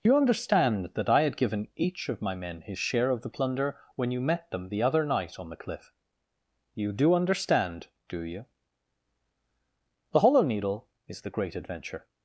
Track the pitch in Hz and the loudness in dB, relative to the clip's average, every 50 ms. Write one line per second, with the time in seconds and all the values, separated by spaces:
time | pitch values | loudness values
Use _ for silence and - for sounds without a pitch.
0 | _ 220 262 294 285 240 220 - - - 208 185 147 123 110 98 90 87 _ 113 | _ 4 4 6 4 4 2 0 0 2 2 4 4 4 2 0 -2 -4 _ -4
1 | 104 - 117 139 156 147 123 - 127 110 110 104 104 - _ - 180 180 180 - | 2 4 4 4 4 2 0 0 0 0 0 -4 -4 -6 _ -2 -2 -2 -2 -4
2 | - - 117 - 107 98 95 90 90 87 85 85 85 107 98 - - - - 117 | -6 -6 -4 -4 -4 -4 -4 -4 -6 -8 -8 -8 -8 -8 -8 -6 -4 -2 0 0
3 | 120 131 131 113 - 123 - - 135 131 131 131 139 143 139 - - _ _ - | 2 2 0 -2 -4 -10 -4 -2 -2 -2 0 -2 -2 -4 -4 -8 -20 _ _ -4
4 | 123 123 123 123 127 143 165 165 - _ - 92 92 92 101 104 113 131 143 160 | -2 -2 -2 -2 0 0 0 -2 -4 _ -8 -8 -6 -4 -2 0 0 2 2 2
5 | 156 147 135 104 90 - - - 90 82 82 - - - 82 - - _ _ _ | 0 2 0 -2 -2 -4 -10 -12 -10 -10 -10 -10 -8 -10 -10 -10 -12 _ _ _
6 | _ _ _ _ _ _ _ _ _ _ _ _ _ _ _ 110 104 104 101 104 | _ _ _ _ _ _ _ _ _ _ _ _ _ _ _ -4 -4 -4 0 2
7 | 139 160 180 175 180 175 190 - - - 165 123 98 87 85 85 - _ _ _ | 2 4 4 4 2 0 -2 -2 0 2 2 2 2 -2 -6 -10 -14 _ _ _
8 | _ _ 90 85 85 82 85 98 127 _ _ _ _ _ _ _ _ _ _ _ | _ _ -6 -6 -6 -6 -8 -10 -12 _ _ _ _ _ _ _ _ _ _ _
9 | _ _ _ _ _ _ _ _ _ _ _ _ _ _ _ _ _ _ _ _ | _ _ _ _ _ _ _ _ _ _ _ _ _ _ _ _ _ _ _ _
10 | _ _ - 147 160 247 294 277 196 135 110 104 98 98 101 113 _ _ _ _ | _ _ 2 6 6 8 6 6 4 4 0 0 0 0 -2 -2 _ _ _ _
11 | _ - 107 - - 101 - - 101 87 - 90 80 - 87 82 - - - - | _ -14 -14 -10 -10 -6 -4 -2 -4 -2 -4 -8 -8 -6 -10 -10 -8 -10 -12 -12
12 | _ _ _ _ | _ _ _ _